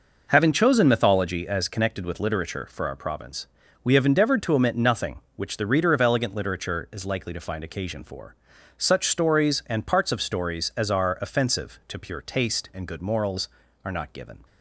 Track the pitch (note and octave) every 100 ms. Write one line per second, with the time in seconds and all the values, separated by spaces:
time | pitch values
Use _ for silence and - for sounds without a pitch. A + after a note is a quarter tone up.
0 | _ _ _ C#3+ D#3+ C#3+ A#3+ A#3+ D#3 A#2
1 | A2 F#2+ F2+ F2 E2 G2 F2+ - A2 -
2 | F2 E2 G#2 G#2 E2 - - - D#2 C#2
3 | - D2+ A#1+ - - _ _ _ B2 C3+
4 | C3+ C#3 A3+ C4 - C#3+ B2 F2+ A#2+ A#2
5 | D#2+ - _ - G2+ - G#2 C#3 F3 C#3
6 | B2 A#2 A2+ G#2 G2 F#2 - E2+ - G#2+
7 | F#2 F#2+ F2+ E2+ - D#2+ D#2+ G2+ F#2 C#2+
8 | - C2+ G#1 _ _ - - _ - F#3
9 | - - E3 D#3 D3+ C#3 - A2+ - -
10 | - A2 - F#2+ F2 E2+ - - G#2 G2
11 | F#2 F2+ - - B2+ - - - - F#2+
12 | - D#2+ - C3+ A#2+ - - F#2+ F#2 E2
13 | F#2 A2 G2+ F#2+ - _ _ _ G2 E2+
14 | D2 C2+ A1+ G1+ - _